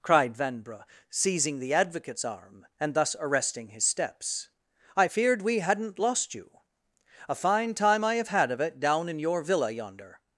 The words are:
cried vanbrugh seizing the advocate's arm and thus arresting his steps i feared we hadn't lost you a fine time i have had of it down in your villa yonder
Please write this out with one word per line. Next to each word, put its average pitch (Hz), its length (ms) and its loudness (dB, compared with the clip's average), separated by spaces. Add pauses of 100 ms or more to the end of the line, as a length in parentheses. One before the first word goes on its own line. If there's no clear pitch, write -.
cried 135 340 4
vanbrugh 117 480 -6 (260)
seizing 151 500 -2
the 127 140 -2
advocate's 170 520 -2
arm 98 400 -10 (140)
and 151 140 -2
thus 147 260 2
arresting 131 500 -2
his 107 160 -2
steps - 640 -4 (460)
i 190 120 6
feared 226 380 2
we 226 160 0
hadn't 196 400 -2
lost 240 360 0
you - 260 -16 (680)
a 139 60 -2
fine 220 400 0
time 208 300 4
i 220 100 2
have 233 140 -2
had 165 220 2
of 123 100 -2
it 151 180 -2
down 156 300 2
in 160 100 -6
your 165 240 0
villa 147 280 2
yonder 98 500 -12 (160)